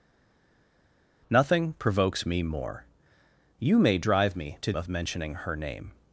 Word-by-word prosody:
Nothing 160 +7 +4
provokes 95 -8 0
me 85 +1 -1
more. 75 -5 -6 0.8
You 180 - +4
may 105 - +6
drive 100 +1 +2
me 75 -5 -9
to - - -1
of 85 +3 -6
mentioning 85 -3 -5
her 85 -4 -6
name." 75 -1 -9
90 Hz, 125 wpm, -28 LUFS, 80-110 Hz, 0.8 s, may